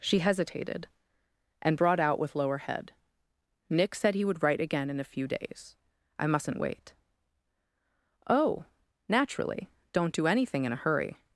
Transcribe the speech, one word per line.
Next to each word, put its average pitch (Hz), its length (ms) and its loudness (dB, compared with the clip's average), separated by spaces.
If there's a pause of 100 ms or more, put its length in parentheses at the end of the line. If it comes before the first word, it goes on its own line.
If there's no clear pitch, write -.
She - 180 2
hesitated, 180 680 -2 (720)
and 156 160 2
brought 175 220 4
out 151 200 2
with 147 160 -4
lower 139 220 0
head: - 340 -8 (760)
"Nick 175 260 0
said 202 200 2
he 202 100 0
would 180 180 0
write 147 160 2
again 143 300 -2
in 143 100 -4
a 139 60 -6
few 135 220 -6
days. - 500 -10 (420)
I 151 80 0
mustn't 151 320 0
wait" - 360 -6 (1300)
"Oh, 277 380 2 (420)
naturally. - 600 0 (240)
Don't 170 200 2
do 160 140 0
anything 190 380 2
in 117 80 -2
a 123 100 -8
hurry." 151 340 -2 (180)